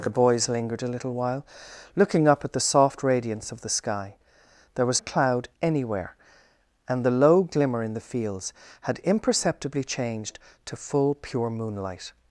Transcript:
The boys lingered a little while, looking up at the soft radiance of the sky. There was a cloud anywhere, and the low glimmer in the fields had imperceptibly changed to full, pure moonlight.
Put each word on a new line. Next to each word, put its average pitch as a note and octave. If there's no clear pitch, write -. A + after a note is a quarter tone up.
The -
boys A#2+
lingered A#2
a B2+
little B2
while, B2
looking F3
up D3
at -
the C3
soft C#3
radiance A#2
of A2+
the A2
sky. G2+
There B2+
was B2
a -
cloud B2+
anywhere, B2+
and B2+
the B2
low D3+
glimmer C#3
in A2
the A2+
fields G#2
had -
imperceptibly E3+
changed A2+
to -
full, C#3+
pure A#2
moonlight. G#2